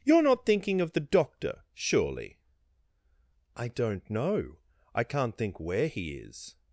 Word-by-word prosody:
"You're 320 +4 +8
not 255 -4 +4
thinking 200 -3 +3
of 165 -2 -2
the - - +2
doctor, 145 -3 0
surely?" 65 -2 0 1.2
"I 120 - -5
don't 115 -5 -3
know! 110 +1 -2 0.3
I 115 - +3
can't 125 -3 -2
think 105 -6 -4
where 85 - 0
he 90 - -6
is." 70 - -13
120 Hz, 145 wpm, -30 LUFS, -, 1.2 s, You're